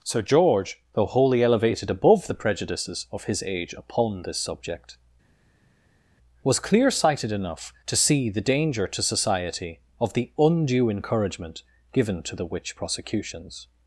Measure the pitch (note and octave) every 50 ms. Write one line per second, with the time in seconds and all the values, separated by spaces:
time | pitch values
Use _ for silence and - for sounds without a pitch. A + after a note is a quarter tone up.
0 | _ - - A#2+ G2+ - C3+ D#3 F#3 E3+ A#2+ G2 F#2+ - - _ _ _ _ A2+
1 | G#2 F#2+ - B2 C3+ C3+ B2+ A#2+ A#2+ A#2+ A#2+ A2 A#2 A2+ A2 - - G2 G2 F#2+
2 | - E3 G#3+ G3 - - - - - A2 G2+ - G2 - - - - - F2+ -
3 | - _ - G2+ - - G#2 - - F#2+ G2 F2 F2 - - - - - - -
4 | A#2 A2 G2+ F#2 E2+ F2 E2 - - - E2 - - - E2+ - _ - - _
5 | _ _ _ _ _ _ _ _ _ _ _ _ _ _ _ _ _ _ _ _
6 | _ _ _ _ _ _ _ _ _ C3+ B2 - - - F#3+ A3+ C4 C4+ - -
7 | - D#3 D3 - - A2 G#2+ G2+ F#2 F2 D#2+ - - - _ _ _ - - -
8 | - - D3+ C#3+ B2+ A2 F#2+ G#2+ - - C3 C#3+ D#3+ D#3+ B2+ A2 F#2+ - - -
9 | G2 - A2+ - - - G2 F2+ F2+ F2 - - F#2 E2+ E2 _ _ _ _ _
10 | A#2+ G#2 - B2 A#2+ - _ - D3+ D#3 E3+ E3 D#3+ C3 B2 B2 B2 A2+ G#2 G2
11 | - - A#2+ A2 G#2 F#2 - - E2+ E2 D#2+ - _ _ _ _ _ _ - C3+
12 | A#2+ G#2 G2 E2 D#2+ - - F2+ F2+ D#2+ F#2 E2+ - - - - - - - -
13 | - - - G#2 F#2 - - E2+ F2 - - - - _ _ _ _